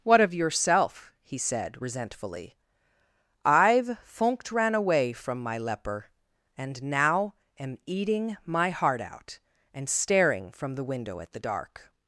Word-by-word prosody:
"What 230 0 +8
of 210 -5 +5
yourself?" 165 -3 +2
he - - -11
said, - - -3
resentfully. 115 -8 -9 0.9
"I've 245 -1 +6
funked 230 0 -2
ran 225 -1 +2
away 175 - +2
from 125 +1 -7
my 115 -1 -5
leper, 105 -2 -7 0.4
and 135 -1 -9
now 150 +9 +2 0.2
am 130 -3 -10
eating 215 +4 -2
my 170 +1 +1
heart - - 0
out, - - -13 0.3
and 135 0 -10
staring 150 - +3
from 140 -2 -8
the 135 0 -6
window 120 -9 -7
at 85 0 -16
the - - -12
dark." - - -8
140 Hz, 140 wpm, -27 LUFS, 120-205 Hz, 0.9 s, What